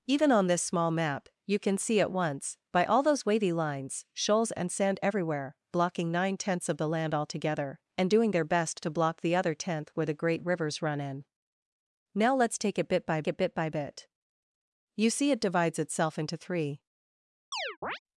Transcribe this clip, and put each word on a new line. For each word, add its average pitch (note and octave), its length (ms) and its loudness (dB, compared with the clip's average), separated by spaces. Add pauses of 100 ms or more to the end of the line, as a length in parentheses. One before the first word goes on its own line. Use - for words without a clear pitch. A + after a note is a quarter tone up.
Even C#4+ 240 4
on G3+ 160 6
this F3 140 2
small E3+ 300 0
map D#3+ 380 -2 (180)
you G3 120 0
can G3 180 0
see G#3+ 220 0
at F3 120 2
once, D#3+ 460 -4 (140)
by F3+ 140 4
all B3 180 2
those D4 220 2
wavy G#3 260 2
lines, D3 640 -4
shoals A3 380 2
and F3 200 -4
sand G3 300 0
everywhere, D#3+ 560 -2 (140)
blocking F3 400 0
nine F#3 260 0
tenths F3+ 320 -2
of D#3+ 80 -2
the D#3 120 -2
land D#3+ 260 -2
altogether, D3 640 -4 (180)
and F#3 140 2
doing A3 200 4
their E3+ 140 2
best E3 380 -2
to E3+ 80 -2
block D#3+ 300 0
the E3+ 140 0
other F3 200 0
tenth D#3 400 -6
where E3 100 0
the D#3 80 -2
great E3 320 -2
rivers E3+ 380 -2
run D3 180 -2
in. C#3 240 -8 (880)
Now A3+ 220 4
let's A#3+ 240 2
take G3+ 180 0
it E3 120 0
bit F#3 180 0
by D#3+ 180 0
it E3+ 120 -2
bit F#3 180 0
by D#3+ 140 -2
bit. D3 400 -8 (840)
You A3 140 4
see C#4+ 220 2
it B3 100 2
divides E3+ 380 2
itself D#3+ 400 -2
into D#3 180 -4
three. D3+ 440 -4 (1400)